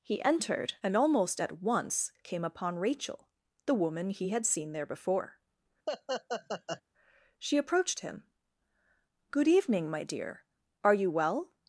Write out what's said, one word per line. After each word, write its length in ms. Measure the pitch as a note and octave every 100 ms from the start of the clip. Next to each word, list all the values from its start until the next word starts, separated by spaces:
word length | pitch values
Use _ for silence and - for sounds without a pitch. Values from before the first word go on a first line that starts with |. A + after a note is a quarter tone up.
He 220 | - G#3
entered 520 | - D#4+ - - - -
and 160 | G3 G3+
almost 420 | D4+ C4+ F3 -
at 220 | E3+ D#3
once 500 | F3+ G#3+ - - - _
came 200 | - F3
upon 340 | E3 - F3+ F3
Rachel, 520 | G3+ D4 - - _ _ _ _
the 100 | -
woman 340 | B3 E3 D#3+ F#3+
he 200 | G3 F#3
had 160 | A3+
seen 260 | A3+ - D3+
there 140 | D3+
before. 520 | D3 - - F#3+ - - _ _ _ _ - C#4 - B3+ _ A#3 - G3 - E3 _ _ _ _ _ _
She 180 | - D4
approached 440 | C#4+ F4+ F4+ -
him: 260 | - - _ _ _ _ _ _ _ _ _ _ _
"Good 160 | C#4+ D4
evening, 420 | F4+ - G3 D#3
my 140 | D#3
dear; 400 | - C3+ - - _ _ _ _
are 120 | G#3
you 140 | G#3 F#3+
well?" 440 | D#3+ D#3 A#3+ F#4 _